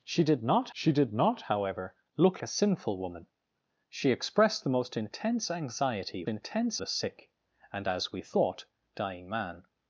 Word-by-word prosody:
She 170 +6 +2
did 155 -7 +3
not 235 - +3
she 160 - +2
did 140 -6 +3
not, 220 - +3
however, 95 - -2 0.2
look 185 +4 +5
a - - -4
sinful 180 - +1
woman. 85 -3 -8 0.6
She - - +1
expressed 215 0 +3
the 140 - +1
most 125 -1 0
intense 220 - -2
anxiety 120 - -3
intense 220 - -2
the - - -5
sick, - - -3 0.4
and, 100 0 -5
as 90 -1 -1
we - - -5
thought, - - 0 0.3
dying 90 -2 -6
man. 95 -6 -5
125 Hz, 160 wpm, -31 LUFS, -, 0.6 s, look